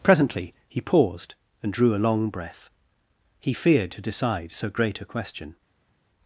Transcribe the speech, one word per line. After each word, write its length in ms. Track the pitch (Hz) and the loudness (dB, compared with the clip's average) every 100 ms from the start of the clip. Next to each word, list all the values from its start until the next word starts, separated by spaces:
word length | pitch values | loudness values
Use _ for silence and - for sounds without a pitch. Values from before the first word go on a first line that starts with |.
Presently 500 | - 170 139 98 87 _ _ | 6 6 4 -2 -10 _ _
he 140 | 117 | -8
paused 540 | - 175 104 87 - - _ _ | 2 4 4 -2 -16 -20 _ _
and 100 | 107 | -8
drew 240 | 98 120 | 2 2
a 20 | 104 | 4
long 320 | 110 110 110 | 0 0 -2
breath. 400 | 92 82 - - _ _ _ _ _ _ _ | -6 -12 -16 -20 _ _ _ _ _ _ _
He 140 | 143 | -6
feared 400 | 120 170 143 90 | 0 2 2 0
to 100 | - | -8
decide 500 | 107 - 123 95 82 | -8 -4 -2 -4 -6
so 180 | - 107 | -8 -8
great 320 | - 113 - | -2 -2 -2
a 40 | - | -8
question. 500 | 117 104 - 76 - _ _ _ _ _ _ | -8 -10 -12 -16 -16 _ _ _ _ _ _